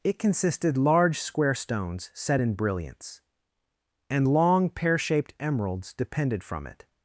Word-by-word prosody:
It 200 0 0
consisted 175 -7 +1
large 155 +4 +4
square 145 -3 0
stones 95 -8 -5
set 140 -3 0
in 115 -3 0
brilliants, 95 -5 -6 0.9
and 135 -1 +2
long 170 +6 +4
pear 165 0 +1
shaped 150 -2 -1
emeralds 105 -11 -4
depended 125 -6 -3
from 75 -6 -9
it. - - -19
140 Hz, 135 wpm, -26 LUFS, 110-165 Hz, 0.9 s, large